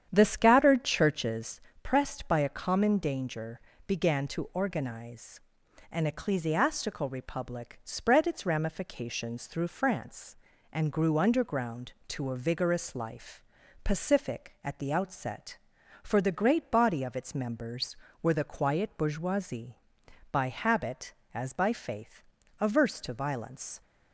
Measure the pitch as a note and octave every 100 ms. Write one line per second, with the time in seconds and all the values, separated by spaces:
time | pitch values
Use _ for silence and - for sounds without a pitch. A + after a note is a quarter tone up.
0 | _ F3 G#3+ - A3+ B3+ C#4+ C4+ - -
1 | D3+ - A#2+ A2+ A2+ - - - - C4+
2 | C#4+ - - D#3+ C#3 - - F#3+ G#3 G3+
3 | D#3 C3+ B2+ A2+ A2+ A#2+ - _ - F#3
4 | F3+ C#3+ C#3 - - F3+ G3 F3 C3 A2+
5 | A#2 A#2+ - - _ _ _ - - E3+
6 | D#3 - - F#3+ D#3+ D#3+ C#4+ - - -
7 | C#3 C3 - C3+ B2+ B2 B2 - - -
8 | - C4+ E4 - F3+ D#3 D#3+ - - -
9 | A#2 - A#2 A#2+ - E3 F3 - C4+ E3
10 | - - - - _ _ _ D#3 D#3 D#3
11 | D#3+ D3+ G3+ B3 A#3 C#3 A#2+ A#2 B2 -
12 | - - C3+ B2+ C3 E3 F3 F3 - B2+
13 | A2+ A#2+ - - _ _ - - - G3+
14 | - C#4+ - A#2+ - _ C#3+ - C#3 D#3
15 | F#3+ - A2+ G#2 - - _ _ _ -
16 | - G#3 F#3+ E3 A3 D#4+ - A3+ A#3 D#3+
17 | B2+ B2+ - C#3 A#2+ A#2 A#2 B2 - -
18 | - _ E3 D#3+ C#3+ - C#3 D#3 G#3+ -
19 | D3+ D3+ F3 G3 F#3 A#2 A#2+ - _ _
20 | - - - C#3+ C3 - A3 A3+ A#2+ C3
21 | - _ _ A2+ C3 - G3 A#3 - G#2+
22 | A2 - - _ _ _ G#3 A#3+ C4+ -
23 | - A2+ C#3 C3 A2 C3 - - _ _
24 | _